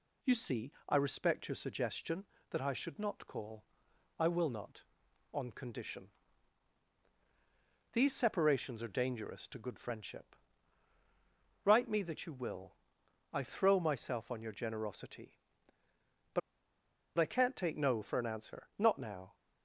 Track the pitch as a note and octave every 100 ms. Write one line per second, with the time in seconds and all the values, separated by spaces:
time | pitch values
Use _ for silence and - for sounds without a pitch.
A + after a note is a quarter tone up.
0 | _ _ - B3 - A#2 C#3 - - C#3+
1 | C#3 - F3 - - C3 C3+ - A#2 -
2 | - E3+ G3+ _ _ D3 C#3 B2+ - C#3+
3 | G#3 - - A#2+ G#2+ A2 _ _ _ _
4 | _ - E3 E3+ D#3+ A2+ G2+ - _ _
5 | _ _ _ D3 B2 - B2 A#2 A2 A2+
6 | G2 _ _ _ _ _ _ _ _ _
7 | _ _ _ _ _ _ _ _ _ A3+
8 | C4+ - A3+ - D3+ C3+ - A2+ A2+ A2
9 | B2+ A#2+ G2+ F#2+ - A#2 A#2+ - - A2+
10 | - A#2 - - _ _ _ _ _ _
11 | _ _ _ _ _ _ G3 A3+ A#3+ G#3+
12 | F3 D#3 - C3 A#2+ F#2 F#2+ _ _ _
13 | _ _ _ C#3 B2+ - F#3+ G3 E3 C#3
14 | - A#2+ - A2+ A2+ G#2 A#2 A2 G#2+ -
15 | A#2 - A2+ _ _ _ _ _ _ _
16 | _ _ _ - _ _ _ _ _ _
17 | _ - D#3+ - B3+ - E3 D3+ C#3+ A#2
18 | - C3 A#2+ A2 - - - - G#3+ -
19 | A#2 F#2 F#2+ _ _ _